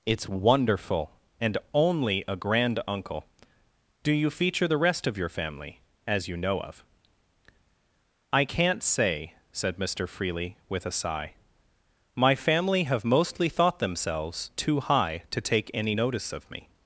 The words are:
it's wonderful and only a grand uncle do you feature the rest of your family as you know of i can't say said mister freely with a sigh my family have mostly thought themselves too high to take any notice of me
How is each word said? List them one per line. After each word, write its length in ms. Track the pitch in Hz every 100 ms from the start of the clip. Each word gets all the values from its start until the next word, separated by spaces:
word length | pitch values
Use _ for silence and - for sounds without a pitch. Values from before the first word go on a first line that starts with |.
it's 220 | - 110 -
wonderful 840 | 95 104 135 117 101 - 90 76 _ _ _
and 200 | 113 101 -
only 480 | 147 170 170 120 98 -
a 80 |
grand 440 | 95 101 113 120 107 -
uncle 400 | 101 - 78 - _ - _ _ _ _ _
do 100 | 151
you 200 | 151 151
feature 360 | - 180 - 175
the 120 | 151
rest 280 | 170 170 135
of 100 | 104
your 120 | 85
family 500 | - 80 71 73 - _ _ -
as 200 | 101 90
you 100 | 87
know 220 | 92 95
of 240 | - - _ _ _ _ _ _ - _ _ _ _ _ _ _ _
i 120 | 135
can't 360 | 139 - 175 180
say 540 | - - 104 76 78 _ _
said 260 | - 98 90
mister 300 | 95 - 92
freely 500 | - 95 85 87 - _
with 180 | 92 90
a 40 |
sigh 440 | - 87 78 76 - _ _ _ _ _ _ _
my 180 | - 127
family 520 | 135 - 160 190 185
have 200 | 143 127
mostly 420 | 117 135 175 - 170
thought 300 | - 175 -
themselves 720 | 98 87 92 80 78 - -
too 240 | - - 147
high 440 | - 139 87 82 -
to 100 | -
take 300 | - 110 -
any 220 | - 110
notice 420 | 107 123 120 -
of 200 | 76 -
me 180 | - - _